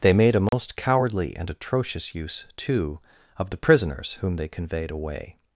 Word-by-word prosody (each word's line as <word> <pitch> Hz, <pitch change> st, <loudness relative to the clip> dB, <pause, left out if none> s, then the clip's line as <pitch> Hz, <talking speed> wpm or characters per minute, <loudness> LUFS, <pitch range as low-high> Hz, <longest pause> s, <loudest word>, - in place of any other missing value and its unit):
They 95 Hz, -, +8 dB
made 110 Hz, +3 st, +7 dB
a -, -, +6 dB
most 115 Hz, +4 st, 0 dB
cowardly 125 Hz, -8 st, +1 dB
and -, -, -6 dB
atrocious 125 Hz, -12 st, -2 dB
use, 80 Hz, -2 st, -6 dB
too, 75 Hz, -1 st, -1 dB, 0.4 s
of 95 Hz, 0 st, -4 dB
the -, -, -6 dB
prisoners 140 Hz, -, +4 dB
whom 95 Hz, -2 st, -1 dB
they 75 Hz, -2 st, -4 dB
conveyed 80 Hz, -1 st, -6 dB
away. 75 Hz, -1 st, -8 dB
90 Hz, 175 wpm, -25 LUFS, 80-120 Hz, 0.4 s, They